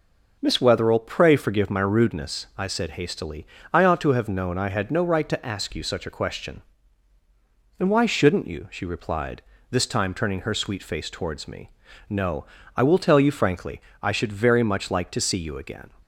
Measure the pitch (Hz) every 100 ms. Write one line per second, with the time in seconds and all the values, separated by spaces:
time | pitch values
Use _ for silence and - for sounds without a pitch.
0 | _ _ _ _ 294 - 123 113 113 113
1 | - - 170 143 - 101 98 98 98 107
2 | 117 85 67 - - - 98 - 85 -
3 | 87 - 80 78 - - - 160 185 175
4 | 151 123 110 95 92 90 98 107 104 151
5 | 175 160 151 - - 104 - 80 - 98
6 | 98 - 92 - - - _ _ _ _
7 | _ _ _ _ _ _ _ _ 185 220
8 | 233 - 143 185 - 85 101 - 90 87
9 | - 80 67 64 _ - _ 123 - 117
10 | 95 90 107 92 110 104 - 95 - 80
11 | - - 87 76 - 50 - _ _ -
12 | - 101 92 73 - - - - 131 185
13 | - 147 143 - 101 90 82 62 - _
14 | 101 104 104 101 120 120 113 98 - 92
15 | 87 123 - 95 78 67 - - - -